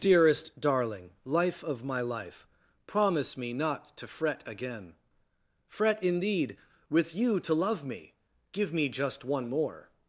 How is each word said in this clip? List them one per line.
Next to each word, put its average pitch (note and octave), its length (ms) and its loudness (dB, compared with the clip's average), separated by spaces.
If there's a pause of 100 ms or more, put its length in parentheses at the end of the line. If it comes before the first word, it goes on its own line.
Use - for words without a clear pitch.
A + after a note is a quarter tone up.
"Dearest E3 580 6
darling, A#2 520 0 (140)
life E3+ 380 0
of B2+ 200 -4
my B2+ 180 -2
life, A#2 460 -6 (400)
promise G3 500 2
me A#2+ 160 -6
not D3 440 -4
to A#2+ 100 -10
fret D#3 400 -4
again". A2 480 -8 (720)
"Fret, G#3+ 340 0
indeed, F3 560 0 (300)
with D#3+ 260 2
you A3 280 2
to E3 120 0
love F3 300 0
me! G2+ 300 -10 (400)
Give F#3+ 180 -2
me D#3 160 0
just B2+ 380 -4
one B2+ 240 -2
more". A#2+ 400 -4 (200)